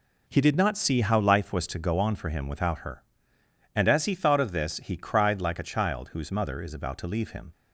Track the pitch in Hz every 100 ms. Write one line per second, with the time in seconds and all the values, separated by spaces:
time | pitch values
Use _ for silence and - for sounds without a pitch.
0 | _ _ _ 135 143 143 202 202 - 127
1 | 104 113 101 101 98 92 - 85 82 85
2 | 107 101 82 76 69 76 87 80 - 65
3 | _ _ _ _ _ _ _ 110 98 147
4 | 202 185 151 143 123 85 76 - - 87
5 | - 110 104 104 85 85 82 - 95 64
6 | 64 80 78 101 85 67 82 73 67 -
7 | 87 110 110 - 71 _ _